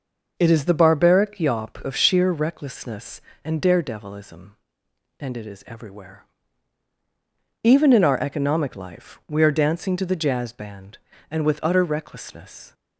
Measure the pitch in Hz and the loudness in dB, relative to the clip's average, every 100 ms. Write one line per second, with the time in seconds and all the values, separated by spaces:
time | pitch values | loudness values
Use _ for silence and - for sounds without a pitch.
0 | _ _ _ _ 165 160 147 156 160 156 | _ _ _ _ 2 4 2 4 4 6
1 | 175 185 208 - 151 113 110 - 135 - | 4 4 2 -2 -2 -2 -6 -10 -8 0
2 | - 180 185 156 151 - 139 - 127 104 | 2 2 2 0 -4 -4 -12 -10 -10 -10
3 | - - _ - - 160 180 180 139 107 | -10 -20 _ -14 -6 0 2 2 0 -8
4 | 101 101 98 82 92 _ _ _ _ _ | -10 -14 -14 -18 -20 _ _ _ _ _
5 | _ _ 135 120 107 98 - 113 113 98 | _ _ -10 -8 -10 -14 -16 -14 -14 -14
6 | 95 101 _ _ _ _ _ _ _ _ | -18 -20 _ _ _ _ _ _ _ _
7 | _ _ _ _ _ _ 226 269 294 233 | _ _ _ _ _ _ 4 6 6 6
8 | 160 135 139 151 143 160 139 104 92 - | 4 2 -2 -2 0 0 -2 -6 -12 -14
9 | - - - 151 156 147 147 165 - 180 | -20 -20 -6 2 2 4 0 0 -4 -4
10 | 180 175 147 127 120 - 107 101 95 - | -2 -2 0 -2 -4 -10 -12 -12 -16 -20
11 | _ - _ 160 151 143 170 185 175 151 | _ -20 _ -2 -2 0 0 2 0 -2
12 | - - - 82 98 - - _ _ | -6 -18 -16 -18 -18 -20 -20 _ _